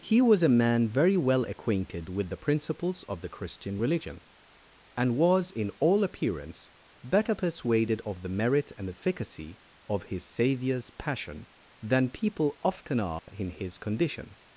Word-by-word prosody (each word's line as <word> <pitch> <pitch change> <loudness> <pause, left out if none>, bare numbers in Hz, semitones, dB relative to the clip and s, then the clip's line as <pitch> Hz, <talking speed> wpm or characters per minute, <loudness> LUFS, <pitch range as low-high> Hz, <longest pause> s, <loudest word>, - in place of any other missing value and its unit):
He 225 +1 +5
was 225 -7 +7
a 165 - +6
man 120 -1 +5
very 160 - +4
well 130 -7 +3
acquainted 95 -8 -4
with 95 0 -3
the 95 - -8
principles 155 +5 -1
of 95 -4 -8
the 90 - -8
Christian 100 +3 -6
religion, 160 +9 -1 0.7
and 125 0 +1
was 180 +2 +4
in 105 -3 -3
all 190 +8 +5
appearance 185 - -4 0.3
better 210 - +3
persuaded 120 - +1
of 95 -4 -6
the 95 - -7
merit 120 +9 +1
and 95 -2 -7
efficacy 90 - -5 0.3
of - - -1
his - - -6
Saviour's 130 0 0
passion - - -6 0.3
than 130 +3 +3
people 155 - -1
often 145 -9 -1
are 80 -5 -5
in 95 -3 -5
his 90 0 -6
condition. 110 +9 -3
125 Hz, 150 wpm, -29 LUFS, 100-170 Hz, 0.7 s, was